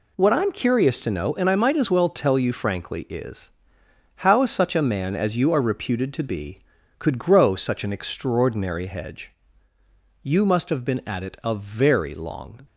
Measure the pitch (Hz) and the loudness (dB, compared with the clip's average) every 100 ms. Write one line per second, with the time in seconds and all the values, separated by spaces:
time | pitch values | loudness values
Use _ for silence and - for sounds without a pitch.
0 | _ - 196 247 392 - 247 247 151 - | _ 2 2 4 0 0 2 4 4 2
1 | 120 92 98 - 185 190 240 302 240 180 | -2 0 -2 0 0 2 2 2 2 2
2 | 175 - 139 135 123 - 113 90 - 85 | 2 0 0 2 0 -2 -2 -4 -6 -10
3 | - 82 - - - _ _ _ _ _ | -8 -10 -10 -14 -18 _ _ _ _ _
4 | _ _ 185 226 262 - 175 165 139 101 | _ _ 4 4 2 0 0 2 0 0
5 | 92 95 107 113 139 160 117 101 - 117 | -2 -2 -2 0 2 2 0 -2 -2 -2
6 | 135 143 139 85 73 - _ _ _ _ | -2 -6 -6 -6 -8 -14 _ _ _ _
7 | 156 120 165 196 120 95 - 107 101 101 | -2 -2 4 6 6 2 -2 -4 -4 -6
8 | - - 135 120 127 107 95 85 90 87 | -8 -6 -2 2 2 0 -4 -4 -6 -8
9 | 73 - - _ _ _ _ _ _ _ | -10 -14 -20 _ _ _ _ _ _ _
10 | _ _ 135 170 202 180 - 139 123 127 | _ _ 0 2 4 2 0 -2 -2 -4
11 | - 95 92 - 117 107 101 107 139 120 | -4 -8 -8 -6 -4 -4 -6 2 4 4
12 | 76 80 82 - - 120 143 | 0 -8 -10 -10 -12 -18 -20